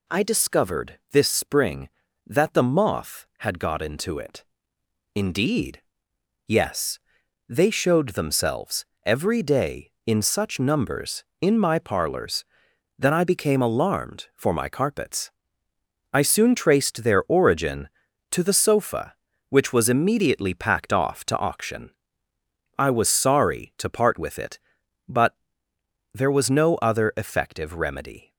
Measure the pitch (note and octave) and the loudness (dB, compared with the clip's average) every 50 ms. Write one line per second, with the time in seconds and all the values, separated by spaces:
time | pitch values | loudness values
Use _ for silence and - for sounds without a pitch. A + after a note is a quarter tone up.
0 | _ _ D#3+ F#3 G#3 - A3 - - - - D#3+ B2 F#2 F2 C2+ A#1 - - _ | _ _ -4 -2 -2 0 0 -2 -2 0 0 0 0 0 -2 -6 -6 -8 -14 _
1 | _ _ - C#3+ C#3 - - - - _ - C#3+ C3 F#2 C#2 C2+ C2+ - _ _ | _ _ 4 4 4 4 -2 -4 -4 _ 2 2 2 2 -2 -6 -12 -16 _ _
2 | _ _ _ _ _ - G#2 C#3 D3+ - _ E3+ B2+ B2 C3+ F3+ G#3+ F#3 F#2+ - | _ _ _ _ _ -4 0 0 0 2 _ 0 0 2 2 2 2 2 0 -4
3 | - - - - - _ _ _ - G#2+ F2+ E2 - E2+ D#2 D#2 D#2 D2+ D2 D2+ | -6 -12 -18 -20 -20 _ _ _ -6 -6 -6 -4 -4 -4 -4 -4 -6 -8 -8 -8
4 | - F#2 D#2+ C#2 - - - - _ _ _ _ _ _ _ _ _ _ _ _ | -8 -6 -6 -8 -10 -12 -18 -20 _ _ _ _ _ _ _ _ _ _ _ _
5 | _ _ _ G#2+ G2 F#2 E2+ G2 A2+ F3+ A#3+ A3 E2 C2+ - - _ _ _ _ | _ _ _ -4 -2 -2 -2 -2 -2 -2 -2 -4 -4 -6 -12 -18 _ _ _ _
6 | _ _ _ _ _ _ _ _ _ - G#2+ G#2+ F2 - - - - - - - | _ _ _ _ _ _ _ _ _ 0 2 2 2 0 -6 -8 -8 -8 -8 -10
7 | _ _ _ _ _ _ _ _ _ - A#2+ C3 F3+ A3 G#3 - - F#3 E3+ D#3+ | _ _ _ _ _ _ _ _ _ -6 0 2 2 2 2 0 0 2 2 2
8 | D3 B2+ - G#2 E2+ D#2 - - - D#2 C2 A1+ G1+ - - - - _ _ _ | 2 0 -4 -6 -4 -2 -2 -2 -2 -2 -4 -4 -8 -8 -10 -10 -10 _ _ _
9 | _ - A2 C3+ E3 G#3 A#3 A#3 F#3 C#3 C#3+ B2+ G2 D2 B1+ C2 - _ _ _ | _ 0 0 2 2 0 0 0 0 2 2 2 2 -2 -4 -10 -14 _ _ _
10 | _ - A2 G#2+ G2+ - - G3+ G#3+ - - - C3 C3+ D3+ D#3 G#2 - D2 - | _ 0 0 2 0 0 -2 -2 -4 -4 -4 -2 0 0 0 0 -2 -4 -6 -8
11 | - - - - _ _ _ _ D#3 F#3+ A3+ A3+ G3 E3 D#3+ E3 _ - G#2+ F#2 | -8 -8 -10 -12 _ _ _ _ 0 2 2 2 2 2 0 -2 _ -2 -2 -2
12 | E2 D2+ C2 B1+ A#1 - - - - _ _ _ _ _ _ _ _ _ _ - | 0 -2 -2 -6 -6 -6 -6 -8 -8 _ _ _ _ _ _ _ _ _ _ -2
13 | C3 C#3 D3+ E3+ F3+ E3+ F3+ - - D3 C#3 C3+ B2+ A#2 A2+ B2 D#3+ G3 D#3+ D#2+ | 0 0 2 2 2 0 0 0 0 0 2 2 2 2 2 0 0 0 -2 -4
14 | B1 - - - - _ _ _ - G2+ F2 D2 C2+ C#2+ - - C3+ C#3+ - - | -6 -10 -14 -18 -20 _ _ _ -2 0 0 0 -4 -6 -4 -4 -4 -4 -4 -8
15 | - - - - - - _ _ _ _ _ _ _ _ _ _ _ _ _ _ | -10 -8 -8 -8 -8 -10 _ _ _ _ _ _ _ _ _ _ _ _ _ _
16 | _ _ - C#3 C#3+ - - G#3 A3 A#3+ B3 - - E3+ C#3+ C#3+ - - - - | _ _ 0 2 2 4 4 4 6 4 4 4 4 4 4 4 4 -2 -6 -2
17 | A2 A#2 G2+ F#2+ - - D#3 F3+ F3+ B2 E2+ D#2 E2 D2+ C#2 C#2 C#2 - _ _ | 2 4 4 4 4 2 2 4 4 4 4 2 0 -4 -4 -6 -10 -12 _ _
18 | _ _ _ _ _ _ - - E3+ G3 F#3+ - - A3 G#3+ G#3+ - - - - | _ _ _ _ _ _ -4 -2 0 0 2 2 4 4 4 2 2 -2 -8 -8
19 | - - _ _ _ _ _ _ _ _ C3 C#3 C3+ - - A#2+ A2 A#2 A#2+ C3+ | -10 -10 _ _ _ _ _ _ _ _ 2 2 2 4 2 2 4 4 2 2
20 | D#3+ G3+ A3+ A#3 G3+ C#3 - - G2 F#2+ F2+ _ - A2+ F#2+ D#2+ - - G#2+ F#2+ | 2 2 2 2 2 0 0 0 -2 -4 -4 _ 0 0 0 0 0 0 0 0
21 | D2 - - - - - - - - F2+ - - - - - A#1 A#2 - _ _ | 0 0 -4 -8 -6 -6 -4 -2 -4 -4 -6 -8 -12 -12 -12 -12 -16 -18 _ _
22 | _ _ _ _ _ _ _ _ _ _ _ _ _ _ _ - C3+ C#3 B2+ A2+ | _ _ _ _ _ _ _ _ _ _ _ _ _ _ _ 0 0 2 2 2
23 | G2+ - - - - C3 C3+ D3 A#2+ F2 C#2 A#1 - _ _ - - G2 - - | 2 2 2 2 2 4 4 4 4 2 0 -4 -10 _ _ -8 -8 -8 -2 2
24 | A#2 A#2+ - - D#2+ C#2+ - - G#1 - - - _ _ _ _ _ _ _ _ | 2 2 2 0 -6 -8 -8 -10 -12 -12 -12 -18 _ _ _ _ _ _ _ _
25 | _ - C#3 B2 A#2 - _ _ _ _ _ _ _ _ _ _ _ _ _ _ | _ -4 2 2 2 2 _ _ _ _ _ _ _ _ _ _ _ _ _ _
26 | _ _ - G#2+ C3 C#3 C#3 C#3 B2+ B2+ C3+ D3 D#3 E3 E3+ - G#2 A2+ A2 A2+ | _ _ -6 -2 0 2 2 2 2 2 2 2 2 2 0 0 0 0 0 2
27 | A2 G#2+ - - - - - F2 C2+ - - - D#2 D#2 E2+ E2 D#2+ D2 C#2 C2+ | 0 0 -2 -4 -8 -4 -4 -4 -4 -4 -8 -10 -10 -10 -6 -6 -6 -4 -6 -10
28 | C2+ C2+ G#1 - _ _ _ | -12 -14 -18 -20 _ _ _